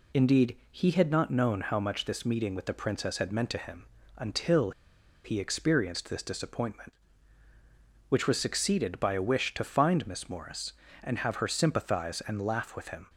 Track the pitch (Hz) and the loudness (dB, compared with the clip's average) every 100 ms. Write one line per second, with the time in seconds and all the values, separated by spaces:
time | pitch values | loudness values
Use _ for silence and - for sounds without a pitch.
0 | _ 139 127 135 120 - _ - 180 180 | _ 2 6 6 6 0 _ 0 2 4
1 | 160 156 160 127 123 98 - 107 101 - | 4 4 2 2 2 2 0 0 0 -2
2 | - 98 120 117 107 92 - 98 107 98 | -4 -4 -2 0 0 -2 -4 -4 -4 -2
3 | 95 - 92 107 120 - - 87 - - | -4 -4 -2 -2 -2 -4 -8 -14 -18 -20
4 | - - 113 - - 165 101 - - - | -20 -10 -6 -4 4 4 4 -4 -20 -20
5 | - - - 107 92 - 156 156 90 87 | -20 -20 -4 -4 -2 -2 2 2 2 -6
6 | - 95 - 95 98 - 117 - - _ | -8 -8 -6 -8 -8 -4 -6 -6 -20 _
7 | _ _ _ - - - - - - - | _ _ _ -20 -20 -20 -20 -20 -20 -20
8 | _ 131 - 120 117 - - 196 95 87 | _ 2 2 0 0 -2 0 0 0 0
9 | 101 98 98 135 - - - - 151 175 | 0 0 2 0 0 -4 0 2 4 2
10 | 110 90 - 90 - - - - - - | 0 -8 -8 -10 -10 -12 -12 -14 -20 -14
11 | - 120 120 104 - - 165 117 - 92 | -6 -2 -2 -2 -2 2 2 2 0 -2
12 | 85 - - 107 101 113 - - - - | -2 -8 -6 -4 -2 -2 -4 -10 -10 -12
13 | - | -14